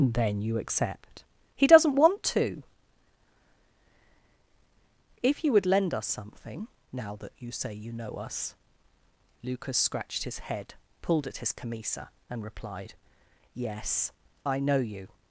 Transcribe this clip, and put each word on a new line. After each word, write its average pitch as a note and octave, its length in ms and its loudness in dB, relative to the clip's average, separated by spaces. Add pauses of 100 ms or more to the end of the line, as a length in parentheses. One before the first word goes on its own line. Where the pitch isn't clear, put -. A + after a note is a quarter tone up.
"Then A2 380 2
you A2+ 160 0
accept?" - 640 -4 (320)
"He C#4 120 4
doesn't D#4+ 280 10
want E4 280 6
to! - 400 0 (2500)
If C#4 220 2
you D4 80 2
would F#3+ 160 6
lend F#3 260 2
us A2 140 -4
something, A2+ 600 -10 (240)
now A#2 260 -6
that - 200 -12
you A#2+ 140 -10
say - 200 -6
you G#2+ 200 -8
know A2+ 220 -8
us" - 420 -8 (880)
Lucas B2+ 340 -4
scratched - 460 -4
his - 160 -8
head, - 340 -8 (300)
pulled D#3 240 0
at - 100 -10
his - 140 -6
camisa, - 580 -8 (220)
and A#2 120 -6
replied, G2+ 520 -10 (580)
"Yes, G#2+ 580 -6 (320)
I C3+ 140 0
know C#3 220 2
you. G#2 280 -6 (240)